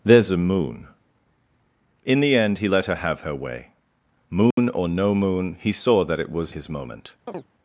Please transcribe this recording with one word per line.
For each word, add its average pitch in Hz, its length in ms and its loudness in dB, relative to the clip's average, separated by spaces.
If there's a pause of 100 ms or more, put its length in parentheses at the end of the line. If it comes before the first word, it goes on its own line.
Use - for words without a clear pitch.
"There's 107 280 6
a 92 60 0
moon." 85 500 -2 (1160)
In 135 160 2
the 143 140 2
end 107 220 2
he 104 100 -2
let 95 200 2
her 92 100 -2
have 82 260 -6
her 76 140 -6
way. 64 360 -12 (580)
Moon 120 400 2
or 90 180 -4
no 95 260 0
moon 92 460 -2
he 107 140 -2
saw 101 320 2
that 78 160 -2
it - 100 -6
was 82 240 -6
his - 160 -10
moment. 65 460 -12 (520)